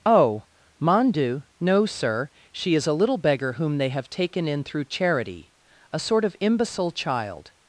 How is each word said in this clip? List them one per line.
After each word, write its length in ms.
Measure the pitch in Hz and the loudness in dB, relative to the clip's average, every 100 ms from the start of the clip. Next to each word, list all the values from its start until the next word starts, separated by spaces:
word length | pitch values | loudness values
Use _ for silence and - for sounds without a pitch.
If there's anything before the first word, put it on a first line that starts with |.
"Oh! 420 | 220 220 127 107 - _ _ _ | 6 6 6 0 -10 _ _ _
mon 320 | 156 202 262 | 2 4 4
Dieu! 320 | 156 127 135 - _ | 2 0 -2 -8 _
no, 260 | 175 190 | 2 2
sir! 460 | 214 - 123 110 143 _ _ | 2 -2 -2 -2 -6 _ _
she 220 | - 185 | -8 0
is 140 | 156 160 | 2 2
a 60 | |
little 260 | 151 220 254 | 2 0 2
beggar 340 | 151 139 131 | 0 0 -2
whom 240 | 127 160 147 | -2 -2 0
they 120 | 135 | -2
have 200 | 135 - | -4 -8
taken 400 | - 180 185 160 | -6 -4 -2 -2
in 160 | 143 | -4
through 220 | 135 151 143 | -4 -8 -6
charity; 680 | - 180 147 107 87 78 _ _ _ _ | -2 0 0 -4 -10 -18 _ _ _ _
a 80 | 156 | -8
sort 240 | - 226 | 0 0
of 140 | 208 - | 0 -2
imbecile 500 | 208 226 226 - 175 | 0 0 -2 -2 -4
child. 640 | - 165 123 104 80 - _ | -4 -4 -4 -4 -10 -18 _